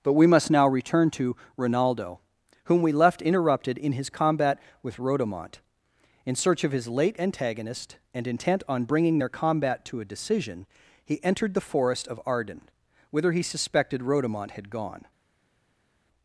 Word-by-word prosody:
But 140 - +3
we 155 +3 +8
must 165 -3 +6
now 145 -3 +7
return 150 +5 +3
to 125 -4 -3 0.2
Rinaldo, 120 -7 0 0.5
whom 170 0 +4
we 165 -2 +3
left 175 +4 +5
interrupted 150 -7 +1
in 145 -1 -2
his 135 +1 -5
combat 155 -2 +1 0.2
with 125 -3 -9
Rodomont. 125 -4 -3 0.7
In 130 - -3
search 180 +6 +2
of 165 - +1
his 130 -4 -3
late 145 - 0
antagonist 120 - -5 0.2
and 125 -1 -7
intent 175 +11 -1
on 130 -3 -2
bringing 160 +3 +3
their 130 -4 0
combat 155 -5 -1
to 125 - -8
a - - -10
decision 105 - -4 0.4
he 150 - -4
entered 190 +3 0
the 200 - +1
forest 130 -7 -1
of 120 -3 -10
Arden, 120 -5 -5 0.4
whither 155 +4 +1
he 175 +1 0
suspected 145 -5 -1
Rodomont 125 -7 -2
had 100 -1 -15
gone. 110 -4 -9
140 Hz, 160 wpm, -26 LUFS, 125-160 Hz, 0.7 s, we